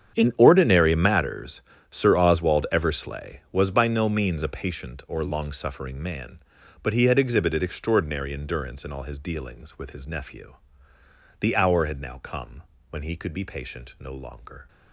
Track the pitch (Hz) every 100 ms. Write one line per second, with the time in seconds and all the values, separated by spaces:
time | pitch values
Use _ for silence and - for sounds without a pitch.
0 | _ - 123 - 123 180 151 90 80 80
1 | 95 98 65 50 - - _ - _ -
2 | 104 87 87 85 82 76 - 82 80 73
3 | - 52 - - _ 92 98 95 117 113
4 | 110 107 98 78 76 - 92 82 67 65
5 | - 82 76 76 73 - 73 - 67 67
6 | 85 76 60 - _ _ - - 107 113
7 | 123 131 131 117 82 78 90 - - 110
8 | 78 73 69 71 71 80 64 64 73 69
9 | 62 71 85 78 62 57 73 - 69 -
10 | 69 80 - 53 50 - _ _ _ _
11 | _ _ _ _ 110 107 92 87 76 69
12 | 64 65 - 73 58 60 - _ _ 78
13 | 76 82 87 82 95 71 62 64 62 -
14 | 67 67 62 58 - 60 - _ _